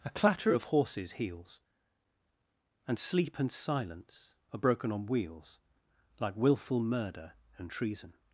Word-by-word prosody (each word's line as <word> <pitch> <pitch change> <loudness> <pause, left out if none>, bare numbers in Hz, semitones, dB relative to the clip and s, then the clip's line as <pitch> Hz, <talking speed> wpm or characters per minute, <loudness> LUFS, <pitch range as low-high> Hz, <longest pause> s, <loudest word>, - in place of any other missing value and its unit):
a - - -5
clatter 210 +1 +4
of - - +3
horses' 100 - +1
heels; 85 -6 -8 1.3
And - - 0
Sleep 175 -3 +1
and 135 -4 0
Silence 110 - -4 0.2
are - - -8
broken 125 -2 +3
on 105 -1 -4
wheels, 85 - -4 0.6
Like 100 -2 -2
Wilful 130 +1 +3
Murder 110 -9 -3 0.2
and 90 - -11
Treason! 105 +3 -5
115 Hz, 130 wpm, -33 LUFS, 90-135 Hz, 1.3 s, clatter